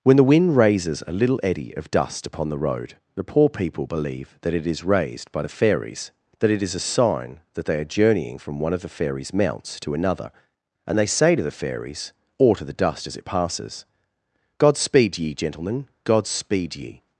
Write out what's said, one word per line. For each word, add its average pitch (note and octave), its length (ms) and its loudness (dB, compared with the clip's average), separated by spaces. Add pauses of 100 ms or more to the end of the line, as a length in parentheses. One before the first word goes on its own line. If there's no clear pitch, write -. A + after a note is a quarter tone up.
When C3+ 140 8
the D3 300 6
wind D#3 100 4
raises G2 480 2
a - 60 -10
little A#2+ 320 0
eddy D#2 340 -4
of - 140 -10
dust - 340 -2
upon D#2 240 -6
the D2 80 -4
road, C2 380 -4 (180)
the F#2+ 100 -6
poor D3 260 4
people D#2+ 360 -4
believe C2+ 600 -6
that E2+ 100 0
it E2 120 -2
is E2 200 -4
raised E2 480 0
by D2+ 100 -4
the D2+ 80 -6
fairies, C#2+ 640 0 (280)
that G#2+ 120 2
it G#2 100 0
is F#2 140 -4
a E2+ 60 -4
sign D2+ 600 0 (140)
that D#2+ 100 -6
they D#2+ 140 -2
are G2+ 320 2
journeying C#2 280 -2
from D2 220 -8
one D#2+ 140 0
of F2+ 80 -4
the D#2+ 80 -14
fairies' C#2 420 -6
mounts F2 480 -2
to D2 140 -6
another, E2 380 -2 (540)
and G#2+ 120 0
they G#2 80 2
say D#3+ 280 2
to B2+ 80 0
the D2 80 -2
fairies, C2 600 -8 (260)
or A#2+ 180 8
to D2+ 100 -10
the C#2 80 -10
dust E2 320 0
as D#2 100 -10
it - 80 -16
passes, E2+ 600 -6 (720)
'God D3 180 6
speed A2+ 400 4
ye, D#2 180 -4
gentlemen; E2+ 520 -6 (180)
God A2 220 2
speed F#2 500 -4
ye. B1+ 260 -16 (180)